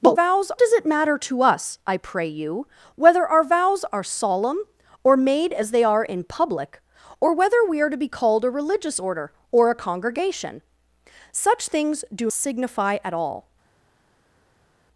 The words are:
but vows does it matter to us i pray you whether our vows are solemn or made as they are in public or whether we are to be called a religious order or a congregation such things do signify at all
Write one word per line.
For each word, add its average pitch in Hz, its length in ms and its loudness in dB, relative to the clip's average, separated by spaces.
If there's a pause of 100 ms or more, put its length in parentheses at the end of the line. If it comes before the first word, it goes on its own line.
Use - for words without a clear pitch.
but 320 160 6
vows 359 460 0
does 453 160 4
it 440 140 0
matter 302 320 0
to 254 240 -2
us 202 420 0
i 190 120 -2
pray 170 300 -6
you 156 400 -8 (280)
whether 339 320 6
our 320 180 4
vows 359 480 2
are 202 100 -4
solemn 214 540 -2 (460)
or 269 140 6
made 277 360 0
as 220 160 -4
they 233 140 2
are 220 200 2
in 180 200 -6
public 180 580 -4 (400)
or 330 140 2
whether 392 220 2 (120)
we 311 100 -2
are 294 120 2
to 294 60 -6
be 262 100 -4
called 220 360 0
a 254 60 0
religious 294 500 -4
order 175 340 -6 (180)
or 233 180 6
a 233 60 0
congregation 226 880 -6 (680)
such - 360 -2
things 302 460 -2
do 220 180 -4
signify 226 720 -4
at 185 100 -6
all 165 380 -6 (1400)